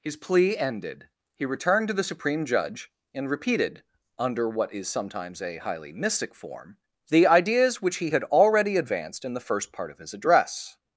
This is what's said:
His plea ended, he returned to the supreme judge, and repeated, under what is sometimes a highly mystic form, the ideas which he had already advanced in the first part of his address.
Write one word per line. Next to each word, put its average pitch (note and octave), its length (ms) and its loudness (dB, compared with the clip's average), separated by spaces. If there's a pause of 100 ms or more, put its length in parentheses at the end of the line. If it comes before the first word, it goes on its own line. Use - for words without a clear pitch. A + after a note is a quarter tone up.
His D3+ 160 -8
plea F#3 400 4
ended, F2+ 520 -6 (260)
he C#3 100 -4
returned F3+ 420 2
to G#3+ 60 -4
the F#3+ 100 0
supreme D#3+ 420 -4
judge, A2 460 -2 (220)
and C3+ 160 -6
repeated, C#3 540 -2 (340)
under A#2+ 320 0
what A2 240 -2
is G2 160 -8
sometimes F#2+ 540 -6
a E2+ 160 -6
highly D#2+ 340 -8
mystic A#2+ 400 -4
form, C#2 440 -14 (320)
the E3 160 6
ideas A3 560 4
which F3+ 160 -2
he D#3+ 140 -4
had D3 140 2
already G#3 520 4
advanced G2+ 480 -4
in B2 100 -6
the B2 60 -6
first G2+ 320 -4
part E2+ 180 -8
of D2 80 -18
his E2 160 -14
address. C#3 640 2 (180)